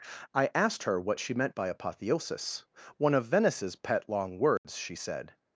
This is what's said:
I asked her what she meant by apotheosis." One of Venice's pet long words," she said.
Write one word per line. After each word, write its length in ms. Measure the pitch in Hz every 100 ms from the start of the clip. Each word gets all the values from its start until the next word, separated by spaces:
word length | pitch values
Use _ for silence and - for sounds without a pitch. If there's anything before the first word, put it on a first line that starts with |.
| - - -
I 160 | 135 135
asked 260 | 165 214 -
her 180 | - 92
what 200 | 90 -
she 160 | -
meant 180 | 120 131
by 140 | - 95
apotheosis." 960 | 87 95 82 101 160 - - - - _ - - -
One 160 | 147
of 140 | 139 113
Venice's 480 | 175 214 - 95
pet 340 | - - 113 -
long 300 | 104 95 92
words," 360 | 147 117 -
she 200 | - -
said. 380 | 85 - 71 - _ _